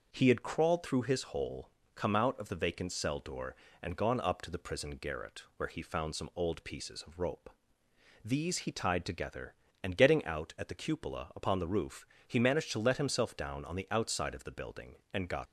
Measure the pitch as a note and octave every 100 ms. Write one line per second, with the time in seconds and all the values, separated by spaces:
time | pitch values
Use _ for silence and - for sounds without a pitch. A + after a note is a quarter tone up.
0 | _ - C3 A#2 - - E3 E3+ - C3
1 | A#2 C3 - C#2+ B1+ C2 - _ _ -
2 | A2 G#2 B2 - G#2+ F2 F2 - F2+ -
3 | E2+ D2+ D2 C2 C2 - - - F2 F2
4 | G#2 B2+ F2+ F2 - D#2+ - D#2 D2 D2
5 | D2 B1+ G#1 - - _ D2 - D#2 E2+
6 | D#2 D#2 D#2 - E2+ D#2+ - C2+ - A1
7 | - D#2+ E2+ - - - _ _ _ _
8 | - - G#2 C#3 E3+ E3+ - - F#2+ F2+
9 | F2 F2 C#2+ C2 B1+ _ _ _ F#2+ F2
10 | C3+ D#3 - D#2 D#2+ - - F2 - D#3
11 | D2 B1+ C2+ - - F#2+ E2+ G2+ C#2 -
12 | - - _ B2 B2 D3 - A2+ A#2 B2+
13 | C#3 - A2 - D2 C#2+ C#2+ F2+ - A2
14 | A2+ - C#2+ - - C2+ B1 - B1 -
15 | _ G#2 E2+ C#2+ B1+